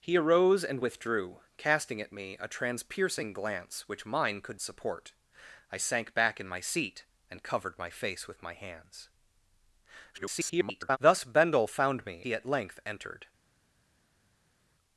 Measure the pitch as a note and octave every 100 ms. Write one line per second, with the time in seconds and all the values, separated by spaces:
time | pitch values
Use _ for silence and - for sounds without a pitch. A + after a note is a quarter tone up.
0 | - F3 D#3 F3 F#3 G3 E3 C3+ A#2+ -
1 | A#2 A2+ F2+ F#2+ _ - D3+ D3+ - A2
2 | G#2 G2+ F#2+ G2 A2 - B2 A#2+ - -
3 | F#3+ - G#2+ G2 G#2 F#2+ F#2+ - - G2+
4 | G#2+ C#3 B2+ G2+ - G#2 - - A2+ F2
5 | - _ _ - - - _ F#2+ - A#2+
6 | A2 - A2+ - F#2+ F2+ - E3+ G#2+ -
7 | - _ _ F#2 - B2 F#2+ - F2 -
8 | G#2 F2 - E2 F2 F2 G2 E2 E2 -
9 | - _ _ _ _ _ _ _ _ -
10 | - - G2 - - E3+ G#2+ - - C3+
11 | D3 F#3 B2+ B2+ E3 D3 G#2+ - C#3 C3
12 | - E2+ B2 A2 B2 C#3 F#2+ - - G#2
13 | - - - _ _ _ _ _ _ _
14 | _ _ _ _ _ _ _ _ _